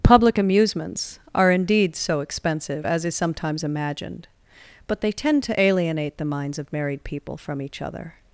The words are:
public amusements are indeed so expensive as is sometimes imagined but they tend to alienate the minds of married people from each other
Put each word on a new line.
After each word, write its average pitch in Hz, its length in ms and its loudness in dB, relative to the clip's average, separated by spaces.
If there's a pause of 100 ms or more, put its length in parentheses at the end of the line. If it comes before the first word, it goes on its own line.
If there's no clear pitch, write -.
public 233 360 8
amusements 190 800 0 (160)
are 185 160 4
indeed 185 440 2
so 151 260 -2
expensive 156 640 -4
as 165 180 -2
is 170 120 -4
sometimes 156 500 -4
imagined 147 640 -6 (600)
but - 140 -4
they 214 120 -2
tend 294 320 0
to - 140 -2
alienate 170 580 2
the 160 80 -6
minds 143 340 -4
of 143 140 -10
married 143 300 -4
people 143 340 -10
from 143 240 -8
each 139 200 -10
other 160 340 -10 (180)